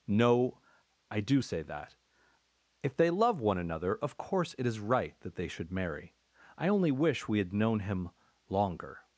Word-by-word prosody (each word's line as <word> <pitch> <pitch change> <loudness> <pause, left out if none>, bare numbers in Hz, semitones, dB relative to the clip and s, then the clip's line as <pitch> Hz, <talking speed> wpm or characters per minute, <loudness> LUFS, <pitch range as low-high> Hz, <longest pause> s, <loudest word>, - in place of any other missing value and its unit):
"No; 120 +4 +4 0.5
I 105 - -2
do 135 +6 +3
say 115 -9 -3
that. 75 - -11 0.9
If - - -2
they 165 0 +5
love 230 +6 +3
one 105 -3 +2
another 85 0 -2
of 145 - -5
course 180 -5 -2
it 130 - -4
is 115 -2 -1
right 115 +3 0
that - - -11
they - - -5
should 80 - -8
marry. 95 -2 -5 0.4
I 170 - 0
only 190 -6 +4
wish 140 -2 +2
we 105 -2 +1
had 95 -1 -1
known 110 +1 +2
him 95 -3 -4 0.4
longer." 95 -4 -2
110 Hz, 175 wpm, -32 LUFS, 95-140 Hz, 0.9 s, they